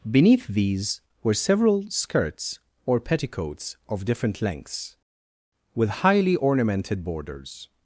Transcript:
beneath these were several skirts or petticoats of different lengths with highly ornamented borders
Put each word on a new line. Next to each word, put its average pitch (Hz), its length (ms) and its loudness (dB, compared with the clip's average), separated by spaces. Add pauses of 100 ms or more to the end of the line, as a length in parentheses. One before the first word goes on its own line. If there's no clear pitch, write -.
beneath 185 380 6
these 98 520 0 (220)
were 107 140 2
several 202 540 2
skirts - 680 -4 (280)
or 123 120 2
petticoats 92 760 -6 (100)
of 98 160 -6
different 110 380 -2
lengths - 560 -6 (800)
with 110 260 0
highly 190 340 4
ornamented 110 680 0
borders 73 680 -10 (160)